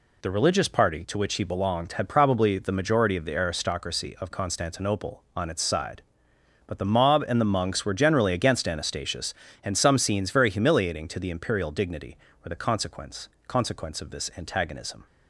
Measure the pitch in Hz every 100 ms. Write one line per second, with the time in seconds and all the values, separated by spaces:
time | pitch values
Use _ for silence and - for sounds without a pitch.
0 | _ _ 98 98 151 190 165 - 101 78
1 | 87 101 98 - 92 90 95 87 85 -
2 | 104 - 139 120 107 95 - 95 90 113
3 | 110 92 80 78 87 87 - 87 85 -
4 | 71 - 92 - 92 - 90 - 98 104
5 | - 101 _ 87 82 82 - 87 64 -
6 | _ _ _ _ _ _ - 101 98 113
7 | 135 151 135 120 110 98 92 - 107 95
8 | 147 151 101 90 131 120 95 80 - 76
9 | 65 62 - - - - 104 98 143 135
10 | - 101 95 139 120 98 127 147 90 78
11 | 80 92 92 85 - 104 80 78 95 78
12 | 65 - - _ - 85 - 110 - -
13 | 69 - - _ - 131 113 92 80 80
14 | 71 71 - - 80 95 82 67 55 55
15 | - _